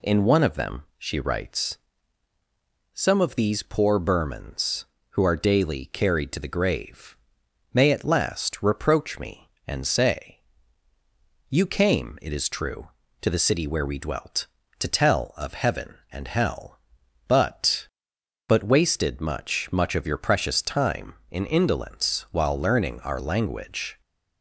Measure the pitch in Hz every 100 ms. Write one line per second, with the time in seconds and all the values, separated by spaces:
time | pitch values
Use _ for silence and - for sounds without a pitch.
0 | - 104 101 156 131 71 50 58 - _
1 | - 76 67 57 55 - - - _ _
2 | _ _ _ _ _ _ _ _ _ -
3 | - 196 170 - 107 104 - - 104 104
4 | 85 90 76 57 50 - - - - _
5 | _ - 92 82 101 101 82 69 65 -
6 | 101 85 71 - 71 87 92 69 50 -
7 | - - _ _ _ _ _ 123 147 139
8 | 143 160 78 - - - 101 - - 156
9 | - - 110 - _ _ - 69 67 -
10 | 123 82 - _ _ _ _ _ _ _
11 | _ _ _ _ _ 143 190 - 208 107
12 | 58 - 78 73 - - 71 - - _
13 | _ _ - 85 - 87 76 78 71 69
14 | 78 69 - - - _ _ _ - -
15 | 151 80 57 - 69 - 123 73 - -
16 | _ 69 69 117 101 - - _ _ _
17 | _ _ - 131 82 - - - - _
18 | _ _ _ _ - 107 101 139 170 -
19 | 78 64 80 69 - - - 92 87 87
20 | 76 73 - 101 - - - 143 123 -
21 | - - - 87 98 165 175 71 57 -
22 | - - - 82 76 71 87 120 80 58
23 | 69 67 69 98 101 53 - - - -
24 | _ _ _ _